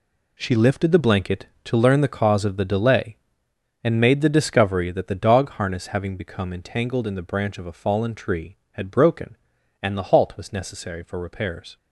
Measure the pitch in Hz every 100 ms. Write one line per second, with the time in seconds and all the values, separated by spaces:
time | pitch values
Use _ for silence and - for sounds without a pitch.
0 | _ _ _ _ - 117 120 - 165 175
1 | 123 101 - 95 - _ - 120 123 139
2 | 139 - 107 104 101 98 95 98 117 123
3 | 113 - _ _ _ _ _ _ 113 113
4 | 117 143 156 151 - - 101 92 87 90
5 | - 92 110 123 143 - 98 90 - 101
6 | 98 95 - - 90 90 - 120 123 127
7 | 110 95 85 101 101 98 87 - 104 104
8 | 117 110 - 87 87 _ _ - 98 120
9 | 160 - - - _ _ _ _ 98 98
10 | 95 151 107 - - 98 - - 92 85
11 | 87 92 87 - 101 85 - - _